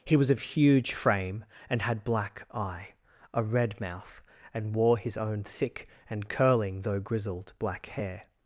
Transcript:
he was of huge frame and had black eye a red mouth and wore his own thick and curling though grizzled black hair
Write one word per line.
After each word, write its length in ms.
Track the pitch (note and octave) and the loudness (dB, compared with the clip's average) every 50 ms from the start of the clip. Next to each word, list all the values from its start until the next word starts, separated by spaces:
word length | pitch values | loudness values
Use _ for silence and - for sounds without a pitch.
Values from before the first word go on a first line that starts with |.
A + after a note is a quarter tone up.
| _ | _
he 100 | - D#3 | 2 4
was 160 | C#3+ C#3 B2+ | 4 4 4
of 100 | C3+ - | 2 0
huge 520 | - - - D#3 D3 C#3+ C#3 C3+ A#2+ - - | 0 -6 2 4 6 8 6 6 4 0 -6
frame 520 | - - B2 G#2 G2 F#2 F#2 F#2+ A2 G#2 _ - - - - | 0 2 2 2 2 0 -4 -6 -8 -10 _ -20 -20 -4 -2
and 120 | C3+ A2+ | -2 -2
had 220 | F#2+ A#2+ A#2 G#2+ - | 0 -2 -4 -2 -2
black 420 | B2 A2+ G#2+ G2+ F#2+ _ - - _ - | -2 0 0 -2 -4 _ -14 -18 _ -6
eye 360 | A2 G#2 F#2+ F2 F2 G2 - _ _ _ _ _ _ - _ - | -6 -6 -4 -6 -10 -14 -16 _ _ _ _ _ _ -20 _ -2
a 100 | A#2 A2+ | -2 -2
red 360 | G#2+ A#2 B2 A#2+ A2 G#2 - | 2 2 2 0 0 -2 -6
mouth 420 | G#2+ F2+ F2 F#2 - - - - _ _ _ - - - - | -8 -8 -8 -10 -12 -16 -20 -20 _ _ _ -20 -20 -10 -8
and 220 | A#2 G#2+ G#2+ G#2+ | -6 -4 -2 2
wore 220 | A2 A2+ A#2 A#2+ | 4 6 6 4
his 200 | A2 - A#2 - | 4 0 -6 -4
own 260 | A2 G#2+ G#2+ G#2+ G#2+ G2 | -4 -4 -2 -2 -4 -6
thick 440 | - - - C#3+ A#2+ - - - - - - _ - | -8 -4 -4 -4 -4 -4 -12 -16 -16 -20 -20 _ -10
and 180 | A2+ G#2 G2+ | -8 -8 -6
curling 540 | - - - C3 C3 B2+ A#2 G#2+ G2 F#2+ F#2+ | -6 0 4 4 6 6 4 2 -2 -4 -4
though 180 | F#2+ A2 G2+ G2+ | -2 -2 -2 -2
grizzled 540 | G2 - A#2 A2 G2+ G#2 F2+ F2+ F#2 - - _ | -2 -2 -4 -2 -2 -4 -6 -8 -10 -14 -8 _
black 260 | A2+ G2+ F#2 - - | -4 -4 -4 -6 -12
hair 360 | - - - G#2 F#2+ F#2 F#2+ - _ _ _ _ | -10 -8 -6 -6 -6 -8 -10 -16 _ _ _ _